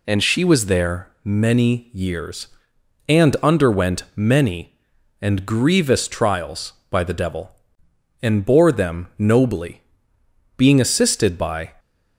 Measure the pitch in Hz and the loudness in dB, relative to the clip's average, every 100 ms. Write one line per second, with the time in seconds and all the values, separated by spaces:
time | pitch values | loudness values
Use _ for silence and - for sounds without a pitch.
0 | - 104 - - 180 147 101 90 87 87 | -2 -2 -2 -2 2 2 2 0 0 -4
1 | - _ 104 104 110 120 120 120 _ 98 | -10 _ -4 0 2 2 2 -2 _ -8
2 | 92 85 80 - - _ _ _ _ _ | -6 -6 -8 -14 -16 _ _ _ _ _
3 | - 160 156 - 147 160 135 98 90 90 | 0 4 4 2 0 2 2 2 0 -4
4 | - - 107 139 123 87 85 _ _ _ | -8 -4 0 2 0 -4 -14 _ _ _
5 | _ _ 101 98 95 113 135 190 143 113 | _ _ -4 -2 -2 0 2 2 2 0
6 | - - 110 92 76 85 - _ _ 95 | -2 -2 -2 -2 -6 -12 -14 _ _ -4
7 | 87 87 87 80 - _ _ _ _ _ | -4 -4 -6 -6 -14 _ _ _ _ _
8 | _ _ 120 107 98 139 170 110 87 85 | _ _ -2 -2 2 4 4 2 -4 -6
9 | 87 - 104 117 131 92 85 - _ _ | -12 -2 2 2 2 -2 -10 -16 _ _
10 | _ _ _ _ _ - 131 139 117 - | _ _ _ _ _ 2 4 4 2 0
11 | 233 - 104 85 82 80 82 _ _ _ | -2 0 -2 -2 -8 -8 -12 _ _ _
12 | _ | _